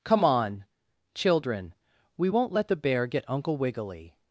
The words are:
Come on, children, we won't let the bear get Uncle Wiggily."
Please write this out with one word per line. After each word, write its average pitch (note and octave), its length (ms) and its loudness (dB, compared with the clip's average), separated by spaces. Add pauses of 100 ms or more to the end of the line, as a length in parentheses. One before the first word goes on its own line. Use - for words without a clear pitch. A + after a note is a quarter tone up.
Come G#3+ 200 4
on, A2+ 420 2 (480)
children, B2+ 640 0 (420)
we F#3 140 0
won't A#3 240 0
let G#3+ 160 0
the F#3+ 100 0
bear B2+ 300 0
get B2+ 200 -4
Uncle C#3+ 300 -2
Wiggily." G#2 640 -6 (120)